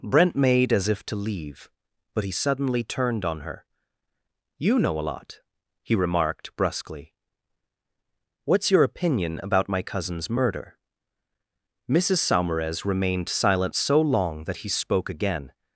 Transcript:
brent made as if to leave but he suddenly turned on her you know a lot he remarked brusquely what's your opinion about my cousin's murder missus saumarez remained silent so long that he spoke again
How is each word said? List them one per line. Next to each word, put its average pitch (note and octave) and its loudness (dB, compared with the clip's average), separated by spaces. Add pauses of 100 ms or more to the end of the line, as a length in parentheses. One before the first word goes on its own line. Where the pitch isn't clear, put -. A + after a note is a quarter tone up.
brent C#3 4
made B2+ 4
as G2 2
if G#2 -2
to - -6
leave G2 -6 (440)
but G#2 -2
he G2 -6
suddenly C3 -2
turned A#2 -2
on D#2+ -4
her D2+ -10 (920)
you A3 2
know F2+ 0
a D#2 -4
lot - -8 (420)
he - 0
remarked F2 0
brusquely D#2+ -4 (1300)
what's F#3 0
your F3 6
opinion A#2 0
about G2 2
my F#2+ 0
cousin's F2 -6
murder A2+ -2 (1080)
missus E3+ 2
saumarez E2 0
remained F#2+ 0
silent F#2 2
so D3 2
long F#2 0
that - -8
he G#2 -8
spoke - -2
again E2 -4 (220)